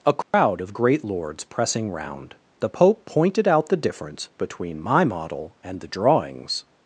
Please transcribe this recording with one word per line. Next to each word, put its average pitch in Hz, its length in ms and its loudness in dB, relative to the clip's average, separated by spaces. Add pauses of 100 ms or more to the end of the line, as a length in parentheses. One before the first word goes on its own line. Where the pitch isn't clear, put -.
A 147 100 4
crowd 123 480 2
of 95 120 -8
great 120 320 2
lords 85 400 -6
pressing 113 480 -4
round, 76 440 -10 (260)
the 113 80 -2
Pope 185 400 4
pointed 190 420 2
out 156 220 2
the 165 120 0
difference - 540 -6
between 85 460 -6
my 139 220 4
model 82 600 -6
and 92 160 -10
the 82 80 -14
drawings. 92 800 0 (200)